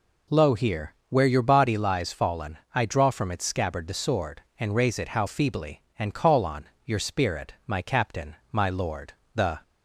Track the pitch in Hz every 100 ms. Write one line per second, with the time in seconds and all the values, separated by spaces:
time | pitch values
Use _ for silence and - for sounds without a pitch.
0 | _ _ _ 147 151 113 117 82 76 _
1 | _ 127 135 127 120 139 131 107 104 92
2 | 87 - 95 85 76 78 _ 127 113 135
3 | 135 - 95 87 - - 98 87 82 92
4 | - 117 76 - _ _ 110 107 123 -
5 | 85 117 101 - 143 95 76 - _ -
6 | 104 - 165 143 87 73 - _ - 107
7 | - - 120 78 - - - 95 - 127
8 | 107 90 76 76 _ 110 98 92 87 76
9 | 73 _ _ - 92 76 _ _